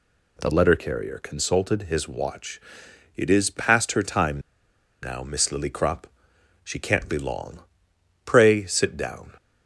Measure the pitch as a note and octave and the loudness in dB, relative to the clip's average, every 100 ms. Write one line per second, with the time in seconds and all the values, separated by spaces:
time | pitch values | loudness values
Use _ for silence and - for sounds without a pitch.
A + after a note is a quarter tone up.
0 | _ _ _ - - D#2 F2 E2+ - B1 | _ _ _ -6 0 4 6 4 0 -6
1 | G1+ - - D2 - F2+ F#2+ G#2+ F#2 D#2+ | -6 -12 -12 -6 0 0 2 -4 -2 -4
2 | - B1 C#2 - - - - - - - | -4 -6 -8 -8 -16 -18 -20 -20 -20 -20
3 | _ - - G2+ G2+ - - A2+ - A2+ | _ -8 2 2 2 -4 2 2 2 -2
4 | G2 G#2 D#2+ D2 - _ _ _ _ _ | 0 0 0 -2 -10 _ _ _ _ _
5 | B1+ B1 C2 D2 - D2 D#2 - D2+ D2+ | -12 -10 -8 -4 -2 -2 -6 -2 -4 -4
6 | - _ _ _ _ _ - - - G#2 | -12 _ _ _ _ _ -12 -10 -2 -2
7 | - D2+ C2 G1+ G1+ - - _ _ _ | -2 -6 -4 -8 -10 -16 -20 _ _ _
8 | _ _ - B2+ A2 G#2+ F#2 - - D2+ | _ _ 4 8 8 6 0 -2 -2 -2
9 | B1+ A1 - - _ _ | -8 -8 -18 -20 _ _